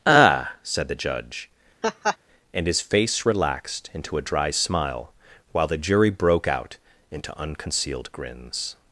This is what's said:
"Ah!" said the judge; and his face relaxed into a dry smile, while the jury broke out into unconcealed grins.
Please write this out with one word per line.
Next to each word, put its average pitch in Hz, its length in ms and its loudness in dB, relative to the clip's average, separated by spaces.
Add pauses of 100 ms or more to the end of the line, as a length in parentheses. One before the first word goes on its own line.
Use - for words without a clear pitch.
"Ah!" 120 480 6 (100)
said - 260 -4
the 71 80 -4
judge; 60 540 -8 (1040)
and 87 120 0
his 85 140 2
face - 480 0
relaxed 87 680 0
into 82 240 -6
a 71 60 -2
dry 76 280 0
smile, 71 600 -2 (400)
while 80 160 0
the 78 120 -2
jury 101 320 4
broke 85 360 2
out 67 300 -4 (340)
into - 260 -12
unconcealed 71 760 -6
grins. 62 640 -10 (160)